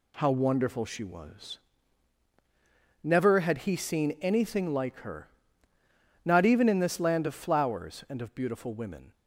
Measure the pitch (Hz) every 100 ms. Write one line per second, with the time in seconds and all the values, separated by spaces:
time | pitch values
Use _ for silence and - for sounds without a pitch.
0 | _ - 147 131 131 131 123 120 110 -
1 | 101 87 80 95 - - _ _ _ _
2 | _ _ _ _ _ _ _ _ _ _
3 | 151 170 196 196 170 139 - 175 - 160
4 | 151 - 185 220 214 208 180 139 131 -
5 | 110 76 - _ _ _ _ _ _ _
6 | _ _ 170 175 202 240 240 190 180 -
7 | 170 165 151 - - 151 135 101 82 -
8 | - 131 117 - 127 113 127 110 110 73
9 | 65 _